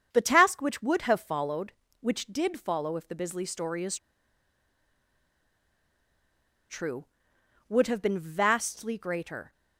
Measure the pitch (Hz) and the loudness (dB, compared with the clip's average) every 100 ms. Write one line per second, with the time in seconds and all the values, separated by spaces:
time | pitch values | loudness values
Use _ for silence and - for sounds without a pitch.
0 | _ 240 - 302 370 - 285 - 226 349 | _ 2 6 6 6 4 -4 -2 0 0
1 | - 208 - 151 143 147 202 _ _ _ | 2 0 2 -2 -2 -4 -6 _ _ _
2 | 233 - - 208 359 320 - 165 156 165 | -4 -2 -4 -2 -2 -2 -2 -2 -2 -4
3 | - 165 180 180 185 - 165 170 185 - | -6 -8 -6 -6 -6 -4 -4 -4 -6 -8
4 | _ _ _ _ _ _ _ _ _ _ | _ _ _ _ _ _ _ _ _ _
5 | _ _ _ _ _ _ _ _ _ _ | _ _ _ _ _ _ _ _ _ _
6 | _ _ _ _ _ _ _ - 165 127 | _ _ _ _ _ _ _ -6 -4 -4
7 | - _ _ _ _ _ _ 220 247 226 | -10 _ _ _ _ _ _ 2 2 2
8 | 202 196 160 160 208 226 - - 220 226 | 0 -2 -4 2 2 2 -2 -6 -8 -6
9 | 180 175 165 127 - _ _ | -4 -6 -6 -12 -12 _ _